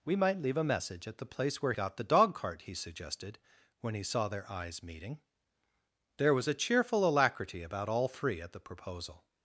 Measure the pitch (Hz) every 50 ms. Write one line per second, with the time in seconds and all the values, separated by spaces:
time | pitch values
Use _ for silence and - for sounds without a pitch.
0 | _ 151 185 202 190 190 196 190 151 131 135 160 160 147 127 95 - - 95 87
1 | - 117 104 - - - - - 131 143 - - - 131 117 107 101 95 - -
2 | 110 - 151 180 220 202 165 - - 92 82 - - - 92 - - 85 80 -
3 | 90 73 - _ 95 98 107 _ _ _ _ _ _ _ _ _ - 113 110 104
4 | 92 - - 120 107 104 101 101 92 - 101 90 87 85 85 - - 85 82 80
5 | 87 110 151 151 _ _ _ _ _ _ _ _ _ _ _ _ _ _ _ _
6 | _ _ _ - 135 151 143 127 117 151 143 - - - 240 247 240 - 240 208
7 | 196 170 147 143 135 120 - - 95 - - 87 85 82 104 98 104 101 110 120
8 | 127 131 - - - 135 98 82 85 85 - 95 _ - 92 - - 98 90 87
9 | 82 - 78 - _ _ _ _